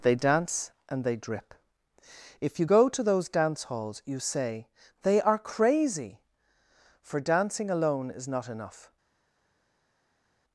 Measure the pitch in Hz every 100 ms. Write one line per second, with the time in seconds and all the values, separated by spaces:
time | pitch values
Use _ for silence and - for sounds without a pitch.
0 | 123 123 139 156 170 - - _ - 135
1 | 123 117 - 107 _ - _ _ _ _
2 | - - - - 147 - 165 208 254 262
3 | 214 190 165 175 156 151 - 120 107 104
4 | - 135 - 147 123 113 113 _ - _
5 | 190 202 214 214 - - 220 311 302 165
6 | 110 95 _ _ _ _ _ _ _ _
7 | - 147 135 170 202 - 202 175 156 139
8 | 127 120 131 127 117 110 98 - - _
9 | _ _ _ _ _ _ _ _ _ _
10 | _ _ _ _ _